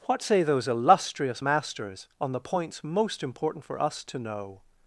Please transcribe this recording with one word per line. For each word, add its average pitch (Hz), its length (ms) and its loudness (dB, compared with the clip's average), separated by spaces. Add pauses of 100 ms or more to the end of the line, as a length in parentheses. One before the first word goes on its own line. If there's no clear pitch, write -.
What 247 140 0
say 196 200 4
those 139 260 2
illustrious 131 760 4
masters 135 680 -2 (140)
on 135 120 -2
the 127 60 -2
points 170 460 -6
most 185 400 0
important 151 420 -4
for - 160 -6
us 151 240 -2
to 139 140 -8
know? 104 420 -8 (240)